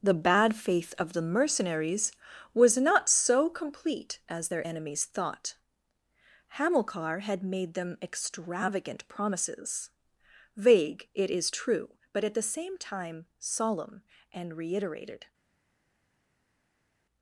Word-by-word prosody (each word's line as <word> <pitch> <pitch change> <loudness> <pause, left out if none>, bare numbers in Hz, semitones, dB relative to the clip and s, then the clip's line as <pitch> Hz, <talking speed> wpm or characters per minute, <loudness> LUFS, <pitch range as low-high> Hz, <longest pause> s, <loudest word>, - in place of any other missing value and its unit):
The 195 -1 +6
bad 205 +7 +5
faith 180 -6 -2
of 175 -3 -4
the 170 - -1
Mercenaries 185 - +1 0.4
was 240 -1 +9
not 280 +8 +5
so 275 +7 +6
complete 320 -1 -6
as 165 -1 -4
their 170 -2 -4
enemies 155 -3 -3
thought. - - -6 0.9
Hamilcar 210 - 0
had 200 -2 -4
made 185 -3 -4
them 180 -2 -6
extravagant 180 +1 -5
promises, 205 -3 -3 0.7
vague, 205 -8 +5
it 195 -1 0
is 180 0 +1
true, - - -2
but 205 +1 -1
at 210 - -3
the 230 - 0
same 320 - -3
time 170 - -9
solemn 220 -2 -3 0.3
and 175 -3 -10
reiterated. 175 +1 -6
190 Hz, 110 wpm, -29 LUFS, 170-225 Hz, 0.9 s, was